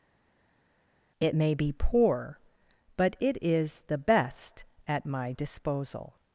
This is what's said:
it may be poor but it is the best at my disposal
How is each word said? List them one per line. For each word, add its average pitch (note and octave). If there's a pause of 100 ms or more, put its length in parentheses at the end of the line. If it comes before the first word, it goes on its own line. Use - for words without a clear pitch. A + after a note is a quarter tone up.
(1200)
it D#3+
may D#3
be D3
poor C#3+ (560)
but F#3
it C4
is D#3+
the D3+
best - (240)
at C#3+
my C3
disposal C#3 (140)